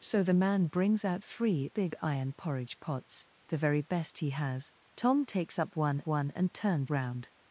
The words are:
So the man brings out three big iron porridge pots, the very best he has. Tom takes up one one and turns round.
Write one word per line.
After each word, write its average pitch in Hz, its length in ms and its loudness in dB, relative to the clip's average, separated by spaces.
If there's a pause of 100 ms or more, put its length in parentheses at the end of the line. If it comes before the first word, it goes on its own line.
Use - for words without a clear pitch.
So 202 200 2
the 180 100 4
man 190 320 4
brings 196 400 2
out 185 180 -2
three 180 520 -2
big 190 340 -2
iron 139 300 -2
porridge 131 460 -6
pots, - 480 -8 (220)
the 165 80 -2
very 147 240 2
best 165 380 -4
he 147 120 -2
has. 135 440 -4 (220)
Tom 269 280 2
takes 180 340 -4
up 160 180 -2
one 147 300 2
one 147 280 0
and 180 180 0
turns 156 380 0
round. 123 440 -4 (180)